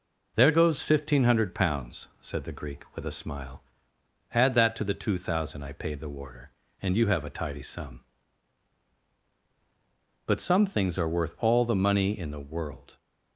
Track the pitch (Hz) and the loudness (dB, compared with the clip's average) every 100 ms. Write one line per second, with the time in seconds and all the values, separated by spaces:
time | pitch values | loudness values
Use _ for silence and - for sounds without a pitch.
0 | _ _ _ - 139 156 170 143 - 151 | _ _ _ 4 6 6 4 2 2 0
1 | - 143 123 117 101 - 87 71 60 - | 4 2 4 4 0 2 2 2 -4 -12
2 | - _ - 80 80 73 76 71 - - | -16 _ -6 -6 -6 -8 -8 -10 -12 -8
3 | 73 - - 71 67 65 _ _ _ _ | -6 -6 -6 -8 -8 -14 _ _ _ _
4 | _ _ _ 117 131 117 113 - 101 98 | _ _ _ 0 2 4 2 0 -4 -2
5 | - 92 - 82 78 73 71 69 80 73 | -2 -2 -2 -2 -2 -6 -10 -6 -6 -6
6 | 76 69 67 60 62 _ _ _ 98 95 | -6 -8 -12 -14 -20 _ _ _ -2 2
7 | 107 85 71 - 76 73 67 - 71 62 | 2 2 -2 -6 -6 -6 -8 -8 -10 -12
8 | _ _ _ _ _ _ _ _ _ _ | _ _ _ _ _ _ _ _ _ _
9 | _ _ _ _ _ _ _ _ _ _ | _ _ _ _ _ _ _ _ _ _
10 | _ _ - 104 - 185 196 110 95 82 | _ _ -2 0 4 4 4 2 0 0
11 | 82 85 82 - 113 120 117 98 98 101 | 0 0 -2 0 2 2 2 2 4 2
12 | 98 104 80 73 71 80 76 69 - - | 0 -2 -6 -6 -6 -6 -6 -8 -18 -20
13 | _ _ _ | _ _ _